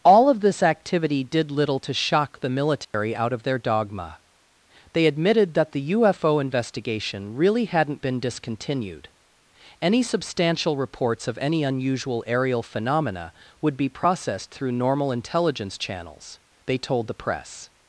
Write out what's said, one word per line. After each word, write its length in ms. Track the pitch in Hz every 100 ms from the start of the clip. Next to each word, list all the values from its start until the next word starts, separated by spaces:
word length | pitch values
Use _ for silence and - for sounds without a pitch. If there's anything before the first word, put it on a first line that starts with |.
All 260 | 175 208 269
of 100 | 226
this 240 | 202 -
activity 600 | 175 156 - 180 156 143
did 280 | 127 160 156
little 280 | 143 147 135
to 120 | -
shock 480 | 131 - 156 147 -
the 80 | 135
military 680 | 131 151 143 - 107 107
out 200 | 113 117
of 100 | 123
their 140 | 135 131
dogma. 600 | 120 110 104 101 82 78 _ _ _ _ _ - -
They 120 | 170 160
admitted 500 | 147 180 226 190 156
that 180 | 151
the 80 | 143
U 240 | 139 214 220
F 180 | 185
O 160 | 156 151
investigation 960 | 135 123 113 - 117 110 - 101 101 117
really 300 | 185 226 214
hadn't 340 | 170 147 143
been 180 | 135 127
discontinued. 920 | 127 - - 113 - 139 101 78 - _ _ _ _ _ - -
"Any 200 | 170 240
substantial 760 | 233 214 - - 170 165 170 143
reports 500 | 131 - 123 113 -
of 100 | 113
any 240 | 139 165
unusual 600 | 139 131 131 131 139 117 110
aerial 360 | 123 131 120
phenomena 720 | - 117 113 156 135 92 82 - - _
would 160 | 151 139
be 140 | 139
processed 600 | - 170 185 - 98 -
through 200 | - 131
normal 400 | 123 127 139 139
intelligence 680 | 123 - 170 170 127 98 -
channels," 640 | - 92 82 71 - - _ _
they 140 | - 131
told 300 | - 127 110
the 120 | 110
press. 500 | - 80 - - - _